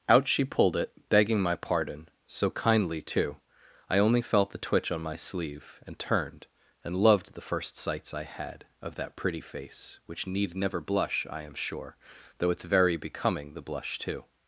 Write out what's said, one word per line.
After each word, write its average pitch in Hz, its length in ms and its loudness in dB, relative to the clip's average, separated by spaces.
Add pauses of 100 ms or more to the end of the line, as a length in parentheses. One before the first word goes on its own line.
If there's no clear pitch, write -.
Out 131 180 6
she - 160 0
pulled 101 320 4
it, 85 160 0 (180)
begging 107 320 6
my 87 140 2
pardon; 78 540 -2 (180)
so - 220 0
kindly 92 520 2
too, 73 360 -2 (520)
I 92 80 2
only 113 240 4
felt 101 320 2
the - 60 -12
twitch - 340 0
on 82 100 -2
my 80 140 -4
sleeve, 78 720 -6
and 82 140 -12
turned, 76 480 -2 (360)
and 85 120 -4
loved 101 380 4
the - 80 -10
first - 360 -6
sights - 360 -4
I 76 100 -4
had - 420 -10 (160)
of 82 140 -10
that - 200 -8
pretty 82 260 -4
face, - 640 -12
which - 220 -10
need 95 280 -2
never 95 240 -2
blush, 87 500 -2
I 78 140 -8
am 73 120 -14
sure, 71 420 -8 (400)
though 90 140 2
it's 87 140 -2
very 90 320 4
becoming 78 560 -4
the 80 80 -10
blush 73 380 -8
too. 76 260 -6 (220)